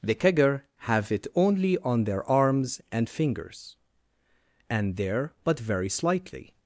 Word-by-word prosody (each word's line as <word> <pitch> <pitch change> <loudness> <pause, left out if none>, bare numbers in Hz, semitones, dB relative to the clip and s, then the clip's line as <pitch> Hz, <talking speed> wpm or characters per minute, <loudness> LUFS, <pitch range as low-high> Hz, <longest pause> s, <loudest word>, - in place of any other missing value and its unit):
The 110 +2 +1
kegger 140 -4 +4 0.2
have 110 -2 0
it 105 - -2
only 190 0 +3
on 120 -3 0
their 100 -2 -2
arms 135 -1 +3
and 115 0 -1
fingers; 145 -9 -5 0.9
and 105 -5 -1
there 110 - -3
but 165 -2 +1
very 100 -5 -2
slightly. 175 - -2
125 Hz, 135 wpm, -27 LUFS, 110-160 Hz, 0.9 s, kegger